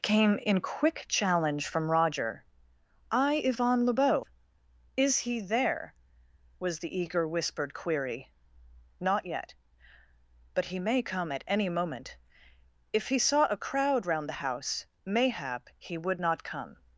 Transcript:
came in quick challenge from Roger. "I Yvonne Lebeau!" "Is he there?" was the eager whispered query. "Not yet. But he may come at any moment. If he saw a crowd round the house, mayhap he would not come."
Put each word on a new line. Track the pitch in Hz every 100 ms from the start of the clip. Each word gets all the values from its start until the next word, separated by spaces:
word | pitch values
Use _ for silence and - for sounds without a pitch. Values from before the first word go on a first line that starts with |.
came | - 214 214 202
in | - 190
quick | - - 311 - -
challenge | - 196 175 156 147 -
from | 165 160
Roger. | 160 165 147 113 - - _ - _ _ _ _
"I | 240 277
Yvonne | 302 262 240 247 247
Lebeau!" | 240 233 277 160 - - _ _ _ - - -
"Is | 277 254
he | 240 240
there?" | 185 226 240 - - - _ - - _ - -
was | 180 160
the | 160 185
eager | 170 175 160
whispered | 170 160 - 143
query. | - 175 151 131 120 - _ _ - - - - _
"Not | 185 202 185
yet. | 147 - - _ _ - - - - _ - -
But | -
he | 180 185
may | 185 254
come | 240 185 165
at | 139
any | - 202 190
moment. | 170 175 123 - - _ - - - - _ _
If | 214 -
he | 269
saw | - 294
a | 302 208
crowd | - 277 277 262 180
round | 156 147
the | 139
house, | 139 123 - - - _
mayhap | - 214 262 214 139 123 - _
he | - 165
would | 175 185
not | 170 160
come." | - 147 104 - _